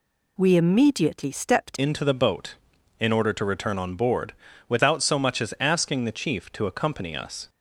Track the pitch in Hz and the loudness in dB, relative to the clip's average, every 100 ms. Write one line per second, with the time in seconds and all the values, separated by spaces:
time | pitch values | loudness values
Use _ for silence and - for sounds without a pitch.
0 | _ _ _ - 190 175 170 196 285 - | _ _ _ 0 4 6 6 6 4 4
1 | 156 - 139 - - - - - 143 151 | 0 0 -8 -8 0 0 0 -4 -2 0
2 | 139 131 123 87 - - _ _ _ _ | 0 2 0 0 -10 -18 _ _ _ _
3 | 113 110 107 98 101 95 113 95 90 90 | 0 2 0 -2 -4 -2 -4 -4 -6 -2
4 | 123 95 - - - - _ 117 139 156 | -2 -2 -4 -14 -20 -20 _ 2 2 2
5 | - 147 135 - 110 - 139 165 - 139 | 0 0 0 -2 -6 -2 -2 0 -2 -4
6 | 117 - 170 101 - - 104 - 156 - | -4 -4 -6 -6 -8 -6 -4 -2 -6 -4
7 | 87 73 53 - - _ | -8 -8 -10 -14 -16 _